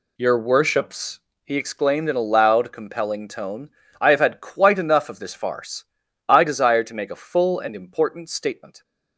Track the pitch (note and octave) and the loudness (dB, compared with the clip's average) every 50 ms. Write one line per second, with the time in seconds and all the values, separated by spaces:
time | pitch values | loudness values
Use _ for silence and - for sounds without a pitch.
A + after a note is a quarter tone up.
0 | _ _ _ - A#2+ B2 - A#2 A2 A#2+ B2+ C#3 D3+ - - C#3+ - - - - | _ _ _ -2 0 2 2 2 2 2 2 2 2 2 0 -2 -2 -2 -12 -14
1 | - - - _ _ _ _ _ _ - C#3+ C#3+ C3+ - - _ D3 C#3 C#3 D3+ | -12 -12 -14 _ _ _ _ _ _ -6 -6 -6 -6 -8 -6 _ 0 0 0 0
2 | D#3+ D3+ C3+ B2+ A2+ G#2+ G#2+ A2 A2 G#2+ A2 A#2 A#2+ A2+ - A#2+ A2 G2+ - A#2+ | -2 -2 -2 -2 -2 2 4 4 6 6 4 4 2 -2 -8 -16 -16 -10 -6 -6
3 | G#2+ G#2+ G#2+ G#2 G#2+ G2+ - A#2 G2+ F#2+ G2+ A#2 C#3+ D3+ _ _ _ _ _ _ | -4 -4 -4 -8 -8 -14 -10 -10 -8 -8 -8 -10 -14 -18 _ _ _ _ _ _
4 | A#2 C#3+ D3 C#3 D3+ B2+ - _ - - - D#3+ F#3+ G3+ G#3 F#3+ F3 D#3 D#3 D3 | 4 4 6 6 4 0 0 _ -20 -18 0 4 4 4 4 2 0 2 2 2
5 | C#3 - G#2+ - G#2 F#2 - - A2 F#2 D2+ - - - - - _ _ _ _ | 2 -2 -12 -12 -14 -14 -10 -8 -6 -6 -6 -8 -14 -14 -16 -16 _ _ _ _
6 | _ _ _ _ _ - C3 D3 F3 D3+ C#3 B2+ C3+ A#2+ A#2 A2+ A2+ - A#2 G#2+ | _ _ _ _ _ 2 4 4 4 2 0 0 2 2 2 2 0 -4 -8 -10
7 | G2+ G2+ F2 - - - - F3 F3+ F#3 F3+ - - C3+ G#2+ - - - _ D#3+ | -10 -10 -12 -16 -16 -4 -2 0 0 0 -2 -4 -8 -10 -12 -12 -16 -10 _ -2
8 | D#3 C#3 - E3+ E3 - - - - - - _ - - _ - _ _ _ _ | -2 -2 -2 -10 -14 -12 -14 -6 -6 -6 -6 _ -18 -20 _ -20 _ _ _ _
9 | _ _ _ | _ _ _